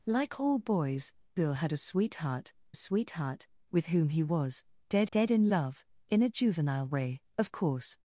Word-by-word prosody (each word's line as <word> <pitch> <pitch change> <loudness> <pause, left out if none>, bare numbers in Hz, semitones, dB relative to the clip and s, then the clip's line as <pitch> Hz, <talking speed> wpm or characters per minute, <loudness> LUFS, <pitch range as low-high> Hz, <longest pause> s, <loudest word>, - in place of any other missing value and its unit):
Like 260 +5 0
all 280 0 +3
boys 155 - 0 0.2
Bill 160 -6 +1
had 155 +2 -1
a - - 0
sweetheart 165 - 0 0.2
sweetheart 165 - -2 0.2
with 170 -3 +2
whom 165 -3 +3
he 160 +2 +2
was 150 -5 -1 0.3
"dead 205 0 +3
dead 220 +2 +3
in 215 -3 +6
love," 145 -8 0 0.2
in 215 +1 +5
a 250 - +4
juvenile 155 - +1
way, 130 -2 -2 0.2
of 220 -2 0
course. 135 -10 -1
170 Hz, 160 wpm, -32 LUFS, 140-215 Hz, 0.3 s, in